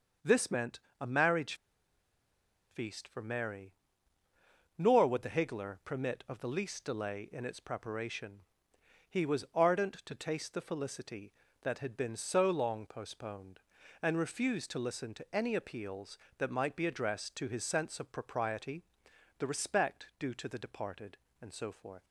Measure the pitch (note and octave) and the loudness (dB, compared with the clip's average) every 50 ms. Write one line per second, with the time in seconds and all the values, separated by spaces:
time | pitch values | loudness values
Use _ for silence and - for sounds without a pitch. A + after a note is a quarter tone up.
0 | _ _ _ _ - D3 A3+ B3+ - - - B2 A#2+ A#2+ - - _ _ _ _ | _ _ _ _ 6 6 6 6 6 2 0 0 0 -2 -6 -12 _ _ _ _
1 | C#3 A#2+ B2+ C#3 D#3 E3+ E3+ E3 C#3+ - - - _ _ _ _ _ _ _ _ | -4 2 6 6 6 6 6 4 0 -2 -8 -10 _ _ _ _ _ _ _ _
2 | _ _ _ _ _ _ _ _ _ _ _ _ _ _ _ - A#2+ G#2+ F#2+ - | _ _ _ _ _ _ _ _ _ _ _ _ _ _ _ -6 -6 -6 -6 -12
3 | - - - B2+ A2 A2 A#2+ A#2+ A#2 A2 G2+ G2 F#2+ F#2+ _ _ _ _ _ _ | -14 -10 -10 -10 -6 -4 -2 -2 -2 -4 -6 -8 -12 -16 _ _ _ _ _ _
4 | _ _ _ _ _ _ _ _ _ _ _ _ _ _ _ - E3 A3 B3+ A#3+ | _ _ _ _ _ _ _ _ _ _ _ _ _ _ _ 4 6 8 10 10
5 | F#3 B2+ B2 A#2+ - A#2 - D#3+ D#3+ - A#2+ G#2 G2 G2 G2 - _ - D3 C3 | 8 8 4 2 0 0 0 0 0 0 -2 -4 -4 -6 -8 -10 _ -6 -4 -2
6 | C3+ C3 - - - - C3 A2 - A#2+ C3+ F#3 G#3 F3+ - - _ - A#2+ G#2+ | -2 -2 -2 -4 -8 -10 -10 -6 -4 -4 -4 -4 -4 -6 -8 -8 _ -4 -2 -2
7 | G#2 G2+ G2+ G2+ G#2+ - - C#3 A#2+ B2 - - _ - B2+ G2+ - A#2 A2 A2 | -2 -2 -4 -4 -8 -10 -8 -6 -6 -6 -8 -10 _ -6 -8 -6 -4 -4 -4 -4
8 | A2+ A#2 - - - G#2 G2+ G2+ - _ _ _ _ _ _ _ _ _ - - | -4 -4 -6 -8 -8 -10 -14 -18 -20 _ _ _ _ _ _ _ _ _ -20 -20
9 | _ _ - F#3+ E3 C#3 D3 B2+ - - - D#3+ E3 F3 F3+ F#3+ G3+ G3 - - | _ _ 0 0 2 4 2 0 0 0 4 6 6 8 6 4 0 -2 -4 -10
10 | _ - D3 - - D#3+ D#3 D#3 - - - - - - E3+ D3+ C#3 C3 - - | _ -14 -12 -8 -4 -4 -4 -4 -4 -6 -6 -8 -4 -2 -2 -2 -2 -4 -4 -8
11 | B2 - B2 G2+ G2+ G2+ _ _ _ _ _ _ - C3+ A#2 - C#3+ B2+ G#2+ - | -10 -8 -10 -10 -10 -12 _ _ _ _ _ _ -2 -2 -2 0 -4 -8 -2 -2
12 | C3 A#2 A2+ - - - - F#3 F#3 F#3+ F3+ D3+ B2 A#2 A2+ A2 G#2+ - - A2+ | -2 -2 -2 -6 -6 2 4 6 6 6 4 4 2 2 0 -2 -6 -10 -10 -10
13 | G#2+ - - _ - G#2+ G2+ G2 F#2+ F#2+ F#2 - _ _ _ - - - - - | -10 -10 -10 _ -8 -8 -8 -8 -10 -14 -18 -20 _ _ _ -20 -20 -20 -10 0
14 | - E3 D#3+ E3 E3 - - - B3 C4 A#3+ E3 - - - C3 A#2+ B2 - - | 0 2 2 2 0 -2 0 0 0 0 0 0 -4 -4 -4 -2 -2 -2 -2 -4
15 | - A2+ G#2+ - - _ - G3+ A3+ A#3+ A3+ F3+ - - - B2 G#2 G2 F#2+ G2 | -6 -8 -8 -10 -12 _ -2 0 0 2 0 -2 -2 -4 -8 -6 -4 -4 -6 -8
16 | G2+ - - _ - - _ - C#3 B2+ B2 B2+ C3 D3+ - - E3 E3+ - - | -8 -12 -16 _ -20 -20 _ -2 -2 0 2 2 2 2 2 0 -2 0 0 2
17 | B2 G#2 G#2 G2 - - _ - C#3+ A#2 A#2 A#2 - - - D#3+ D#3 - - - | 0 0 0 0 -4 -10 _ -6 -4 -2 -2 -4 -2 0 0 0 0 0 -6 -10
18 | C#3+ _ - C#3+ - - - B2 A2+ A2 A2 G#2+ - C#3 C#3 E3+ - _ _ _ | -10 _ -6 -8 -8 -2 0 0 2 2 0 -2 -4 -6 -8 -8 -10 _ _ _
19 | _ - - - - _ _ _ C#3+ B2+ C#3+ - - - - G3+ D#3+ - - _ | _ -20 -20 -20 -20 _ _ _ -4 -2 -2 -4 -2 2 4 4 4 4 2 _
20 | - - _ _ - C3 A#2+ - - B2+ - A#2 - - - - A2+ G2+ F#2 - | -20 -20 _ _ -4 -2 -2 -4 -8 -8 -6 -8 -8 -10 -6 -6 -6 -6 -6 -8
21 | A2 G2+ - _ _ _ _ _ B2+ G#2+ - - A#2 G#2+ F#2+ - - G#2+ F#2+ F2+ | -14 -16 -16 _ _ _ _ _ -16 -14 -8 -6 -6 -6 -6 -10 -14 -14 -14 -14
22 | _ _ | _ _